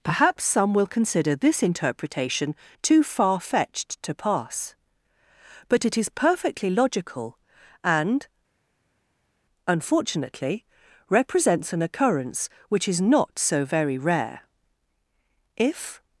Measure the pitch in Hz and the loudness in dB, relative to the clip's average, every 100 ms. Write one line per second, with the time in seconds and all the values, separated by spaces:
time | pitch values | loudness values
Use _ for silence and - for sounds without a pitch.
0 | - 160 311 - - - 202 202 196 233 | -4 2 2 2 -2 0 2 2 0 0
1 | 226 175 156 143 285 311 196 170 143 - | 0 0 0 2 2 2 0 0 -2 -4
2 | 151 - 131 - 147 151 - _ - 311 | -8 -6 -4 -2 -4 -6 -14 _ 4 4
3 | 294 - 190 190 - 226 - - - - | 4 2 2 2 0 0 0 -6 -10 -10
4 | - 151 214 175 113 - - _ _ _ | -10 -6 -2 -2 -4 -10 -12 _ _ _
5 | _ _ _ _ - - _ 247 233 226 | _ _ _ _ -20 -20 _ 0 2 0
6 | 214 - 302 359 349 - 196 185 262 202 | -4 0 2 2 -2 -2 -2 2 0 -2
7 | 175 - 113 - _ _ - _ 175 160 | -8 -10 -10 -12 _ _ -20 _ 0 0
8 | 165 262 - _ _ _ _ _ _ _ | 2 -2 -4 _ _ _ _ _ _ _
9 | _ _ _ _ _ _ - 170 - 320 | _ _ _ _ _ _ -2 -2 2 0
10 | - 170 127 - 135 208 _ _ _ - | 0 -4 -6 -6 -6 -6 _ _ _ -20
11 | _ 208 262 370 262 170 - 170 165 - | _ 0 2 0 2 0 -2 -2 -4 0
12 | 269 156 127 - - - _ 202 202 175 | 0 0 -4 -8 -10 -12 _ -2 0 2
13 | 190 285 - - - 147 139 160 151 131 | 4 4 2 -2 0 0 0 0 0 -2
14 | 147 170 113 - _ _ _ _ _ _ | 0 0 -2 -10 _ _ _ _ _ _
15 | _ _ _ _ _ - 240 349 - - | _ _ _ _ _ -2 -2 -2 -14 -16
16 | _ _ | _ _